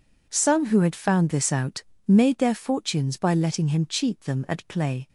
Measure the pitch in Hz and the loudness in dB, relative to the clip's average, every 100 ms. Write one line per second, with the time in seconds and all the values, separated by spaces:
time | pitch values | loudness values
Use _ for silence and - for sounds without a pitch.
0 | _ _ _ - 285 311 262 214 175 - | _ _ _ -2 2 2 2 2 2 0
1 | - 190 165 147 - 139 131 - - - | 0 2 2 0 -2 -2 -4 -8 -18 -10
2 | - 202 262 262 247 220 - 262 - 160 | 4 4 4 2 -2 -2 -4 -6 -4 -2
3 | 135 131 180 170 165 165 151 156 156 - | -4 -2 0 0 0 -2 -2 0 -2 -2
4 | 262 - - 131 135 175 _ 180 147 131 | -4 -4 -6 -6 -4 -8 _ -6 -4 -6
5 | 135 | -8